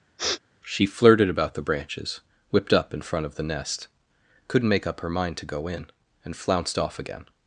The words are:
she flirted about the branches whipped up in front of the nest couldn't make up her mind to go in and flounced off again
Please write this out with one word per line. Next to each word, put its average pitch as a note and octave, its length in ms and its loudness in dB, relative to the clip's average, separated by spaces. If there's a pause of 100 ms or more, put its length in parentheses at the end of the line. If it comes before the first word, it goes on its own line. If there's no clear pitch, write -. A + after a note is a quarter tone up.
(640)
she - 220 0
flirted A2 420 8
about D#2+ 260 -2
the D#2 60 -6
branches - 600 -6 (300)
whipped G2+ 220 2
up - 200 2
in D2 80 -6
front D#2 240 -4
of D2 100 -10
the D#2 80 -6
nest D#2 460 -6 (580)
couldn't A#2+ 220 2
make G2 180 2
up E2 140 -6
her E2+ 80 -6
mind F2 300 -2
to - 60 -12
go D2+ 220 -8
in E2 200 -8 (360)
and E2 140 -10
flounced F2+ 420 -2
off D#2 200 -4
again - 260 -12 (220)